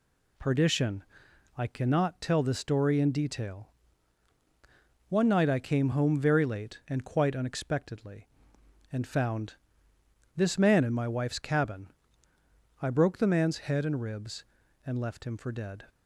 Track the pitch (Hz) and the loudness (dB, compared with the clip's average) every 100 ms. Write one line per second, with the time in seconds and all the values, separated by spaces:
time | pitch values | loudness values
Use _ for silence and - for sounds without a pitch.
0 | _ _ _ _ 139 131 160 - 120 98 | _ _ _ _ 0 2 2 2 0 -2
1 | - - - _ _ - 120 - 123 151 | -10 -20 -20 _ _ -8 -8 -2 2 2
2 | 180 - - 165 131 127 - 139 143 147 | 0 -4 0 2 2 -2 0 2 2 4
3 | 143 139 147 - 104 95 104 _ _ _ | 2 0 -4 -4 -8 -8 -16 _ _ _
4 | _ _ _ _ _ _ _ _ _ _ | _ _ _ _ _ _ _ _ _ _
5 | _ 202 226 196 151 131 - 143 135 131 | _ 2 4 4 4 0 0 2 2 2
6 | 147 147 147 151 139 107 107 - - 131 | 2 4 4 4 2 -4 -8 -14 -6 -6
7 | - 160 143 135 127 - - 143 - 110 | -2 0 0 0 -6 -8 -6 -6 -6 -16
8 | 104 101 - _ _ _ - _ _ 131 | -14 -18 -20 _ _ _ -20 _ _ -6
9 | 117 139 123 110 110 - _ _ _ _ | -2 -2 0 -2 -6 -12 _ _ _ _
10 | _ _ _ - 185 - 196 202 120 120 | _ _ _ -2 -2 4 4 6 4 -2
11 | 120 120 123 - - 151 123 95 92 _ | -2 -4 -4 -6 -2 -2 -2 -6 -16 _
12 | _ _ _ _ _ _ _ _ 131 127 | _ _ _ _ _ _ _ _ -2 2
13 | 175 - 208 170 160 156 - 143 151 143 | 2 4 2 4 2 -2 -2 -2 0 -4
14 | 113 107 110 - _ _ _ _ - 123 | -4 -8 -10 -14 _ _ _ _ -6 -4
15 | 120 - 123 113 127 117 101 98 - _ | -4 -6 -10 -8 -8 -8 -10 -12 -18 _